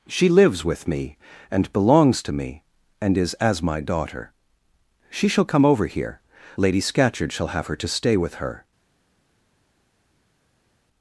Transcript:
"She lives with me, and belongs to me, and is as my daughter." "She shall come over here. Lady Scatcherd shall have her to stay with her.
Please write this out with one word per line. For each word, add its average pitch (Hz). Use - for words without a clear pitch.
"She -
lives 170
with 80
me, 69
and 95
belongs 127
to -
me, 71
and 98
is 90
as 107
my 78
daughter." 69
"She -
shall 202
come 139
over 131
here. 65
Lady 95
Scatcherd 110
shall -
have 80
her 78
to -
stay 113
with 82
her. 62